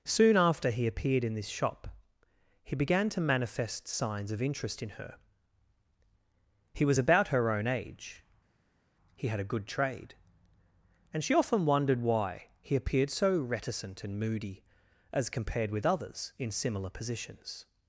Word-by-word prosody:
Soon 225 Hz, -1 st, +7 dB
after 170 Hz, -8 st, +5 dB
he 120 Hz, +1 st, 0 dB
appeared 130 Hz, +2 st, +1 dB
in 110 Hz, -2 st, -2 dB
this 105 Hz, -2 st, -6 dB
shop -, -, -4 dB, 0.7 s
he -, -, -6 dB
began 180 Hz, +9 st, +3 dB
to 200 Hz, -3 st, -3 dB
manifest 125 Hz, -7 st, -1 dB
signs 105 Hz, -1 st, -3 dB
of 110 Hz, -, -4 dB
interest 135 Hz, -6 st, -3 dB
in -, -, -6 dB
her -, -, -13 dB, 1.6 s
He 150 Hz, -, +2 dB
was 140 Hz, -2 st, +4 dB
about 180 Hz, +10 st, +6 dB
her 120 Hz, -5 st, +2 dB
own 105 Hz, 0 st, -1 dB
age, 125 Hz, -4 st, -5 dB, 0.9 s
he -, -, -3 dB
had 110 Hz, -2 st, -2 dB
a 100 Hz, -, -7 dB
good 110 Hz, -3 st, -4 dB
trade, 135 Hz, +1 st, -3 dB, 1.0 s
and 155 Hz, -1 st, -2 dB
she -, -, +3 dB
often 240 Hz, -, +4 dB
wondered 140 Hz, -3 st, +3 dB
why 110 Hz, -6 st, -1 dB
he 140 Hz, -, 0 dB
appeared 135 Hz, +1 st, +1 dB
so 190 Hz, +5 st, +3 dB
reticent 120 Hz, -, -5 dB
and 100 Hz, -1 st, -7 dB
moody, 110 Hz, -3 st, -4 dB, 0.5 s
as -, -, 0 dB
compared 110 Hz, -1 st, -3 dB
with 105 Hz, 0 st, -3 dB
others 185 Hz, -2 st, -1 dB
in 125 Hz, -5 st, -4 dB
similar 100 Hz, -3 st, -2 dB
positions. 115 Hz, +2 st, -8 dB
120 Hz, 150 wpm, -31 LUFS, 110-145 Hz, 1.6 s, Soon